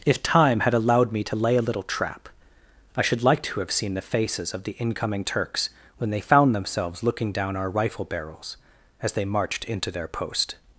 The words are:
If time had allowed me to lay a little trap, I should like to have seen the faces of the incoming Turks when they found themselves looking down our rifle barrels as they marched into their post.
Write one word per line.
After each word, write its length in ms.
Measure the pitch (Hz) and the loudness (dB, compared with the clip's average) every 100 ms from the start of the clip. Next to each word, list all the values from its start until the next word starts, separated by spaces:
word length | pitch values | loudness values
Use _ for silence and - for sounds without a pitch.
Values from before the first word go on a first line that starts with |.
If 180 | - - | 2 0
time 380 | - 165 147 113 | 4 6 6 4
had 120 | 123 | 2
allowed 380 | 117 113 120 120 | 2 4 4 4
me 120 | 107 | 0
to 100 | 104 | -2
lay 200 | 110 113 123 | 0 2 2
a 40 | |
little 220 | 117 107 | 0 -4
trap, 440 | - - 92 - - - _ _ _ _ _ - | -6 -4 -4 -6 -18 -20 _ _ _ _ _ -2
I 40 | |
should 220 | - 120 | 0 2
like 200 | 123 160 | 4 2
to 160 | - - | 0 -6
have 120 | 90 | -4
seen 220 | - 107 | -4 -2
the 80 | 95 | -4
faces 520 | - 117 110 - 85 | -2 -2 -2 -4 -6
of 100 | 95 | -6
the 120 | 101 - | -8 -6
incoming 440 | 117 107 110 101 | -4 -2 -4 -2
Turks 460 | 95 107 92 - - - - _ | -2 -2 -2 -4 -6 -10 -20 _
when 100 | 113 | -4
they 120 | 104 | -4
found 340 | - 143 139 | 6 6 8
themselves 480 | 104 92 - 87 87 | 4 -2 -4 -4 -2
looking 280 | 117 - 110 | -2 0 -4
down 260 | 101 98 95 | -2 -2 -2
our 140 | 95 | -2
rifle 340 | 104 110 - | 0 -2 -4
barrels 520 | 98 87 78 80 - - _ _ _ _ | -6 -6 -6 -12 -16 -18 _ _ _ _
as 100 | 110 | -4
they 120 | - | -2
marched 400 | 98 104 92 - - | -2 0 -2 -4 -6
into 260 | 95 - | -6 -4
their 160 | 87 80 | -6 -8
post. 480 | - 82 - - - _ | -6 -4 -4 -4 -6 _